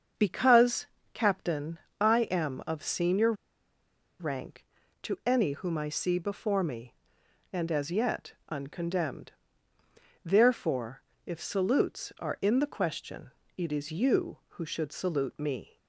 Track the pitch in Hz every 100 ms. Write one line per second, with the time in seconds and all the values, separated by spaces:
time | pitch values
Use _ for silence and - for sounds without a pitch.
0 | _ _ 202 - 262 240 240 - - _
1 | _ - 214 185 - 147 151 170 _ _
2 | 214 233 226 180 151 131 - 160 - -
3 | 175 190 226 220 _ _ _ _ _ _
4 | _ _ 165 135 - - _ _ _ _
5 | - 208 - 254 165 143 180 165 151 -
6 | 180 180 185 196 214 202 170 117 123 _
7 | _ _ _ _ _ 185 165 156 143 185
8 | 240 - - _ - 143 139 - 170 180
9 | 151 107 - _ _ _ _ _ _ _
10 | _ _ 165 196 247 240 170 131 117 131
11 | _ _ - 165 - 196 190 269 185 -
12 | - - 156 - 202 247 285 - 175 -
13 | - - 127 _ _ - 170 147 143 156
14 | 262 196 - - _ - 160 - 151 -
15 | 185 147 139 - 151 127 - _